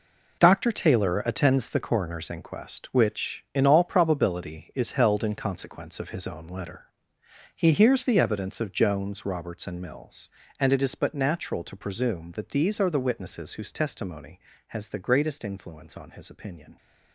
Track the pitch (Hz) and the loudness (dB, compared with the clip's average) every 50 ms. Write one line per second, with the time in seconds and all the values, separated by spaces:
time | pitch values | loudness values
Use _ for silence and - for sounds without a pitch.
0 | _ _ _ _ _ _ _ _ - 175 196 - - 240 214 - - 165 127 110 | _ _ _ _ _ _ _ _ 6 6 6 6 2 -2 -2 2 4 4 4 6
1 | 104 92 87 101 - 117 - - 143 139 131 135 - - - 135 - - 120 107 | 4 2 0 0 -2 -2 0 4 4 4 4 4 0 0 -2 -4 -2 0 0 0
2 | 90 80 85 85 - - 87 82 - - 92 92 - - - - - - - 131 | 0 -2 -6 -6 -4 -6 -6 -8 -8 -10 -10 -10 -8 -8 -8 -10 -10 -2 2 2
3 | 113 104 - - - - - - _ _ _ 139 139 139 147 165 175 - - 190 | 2 4 2 -4 -8 -8 -10 -14 _ _ _ 2 4 6 6 6 4 4 2 2
4 | 170 160 156 139 120 98 87 90 85 78 80 80 - - _ 135 117 - - 135 | 4 4 4 2 2 2 2 -2 -6 -8 -10 -12 -14 -8 _ -2 -2 0 2 4
5 | 123 110 104 101 - 107 104 - - 104 92 - - - - - 80 80 - - | 4 4 4 2 0 -2 -2 -2 -4 -4 -4 -4 -6 -8 -8 -12 -10 -8 -8 -8
6 | 92 - - 92 - - 87 82 82 82 90 95 - - - - - _ _ _ | -8 -8 -6 -6 -6 -6 -6 -10 -12 -10 -8 -8 -8 -8 -10 -16 -18 _ _ _
7 | _ _ _ _ _ _ - - - - _ _ - 165 151 170 208 247 269 254 | _ _ _ _ _ _ -20 -20 -20 -20 _ _ 2 4 6 6 6 6 6 4
8 | - - 233 180 120 98 107 95 95 95 - - 113 98 _ - 113 104 101 98 | 2 2 4 4 4 2 0 -2 -2 -4 -2 -4 -4 -4 _ 2 2 2 2 0
9 | 98 101 101 - - 98 92 87 82 87 85 - - 92 87 87 90 - - - | -2 -4 -6 -4 -4 -4 -4 -4 -6 -8 -6 -6 -6 -6 -4 -6 -8 -8 -10 -12
10 | - - - - - - _ _ - _ _ _ 139 131 135 131 135 131 - _ | -16 -12 -10 -12 -12 -12 _ _ -20 _ _ _ 2 2 2 2 2 -2 0 _
11 | 151 143 - 147 135 139 165 - - - - 87 - - - - - 107 95 107 | -2 -2 0 0 0 0 0 -2 -4 -4 -4 -4 -4 -8 -12 -8 -6 -6 -2 0
12 | 127 123 98 82 82 87 87 110 104 _ - 139 151 202 214 - 202 180 160 139 | 0 0 -2 -2 -8 -8 -8 -8 -8 _ -2 0 0 0 0 0 0 0 0 0
13 | 127 131 117 - 92 85 - - 78 - - - 107 - - - 156 143 - - | 0 0 -2 -2 -4 -6 -6 -6 -6 -8 -8 -8 -10 -10 -4 -4 -4 -2 -2 -6
14 | 113 90 82 73 73 73 87 _ _ - - _ _ _ - 110 107 - - 98 | -6 -6 -8 -10 -12 -16 -18 _ _ -20 -20 _ _ _ -6 -6 -6 -4 -6 -8
15 | 95 - 123 139 151 156 143 - - 104 98 95 - 90 80 78 80 80 - - | 0 2 2 2 2 0 -4 -4 -6 -6 -8 -8 -10 -14 -14 -14 -12 -12 -12 -12
16 | 73 80 - 87 82 - - - - 104 87 80 73 - - _ _ _ _ _ | -12 -14 -14 -12 -12 -12 -12 -10 -12 -12 -12 -12 -16 -20 -20 _ _ _ _ _
17 | _ _ | _ _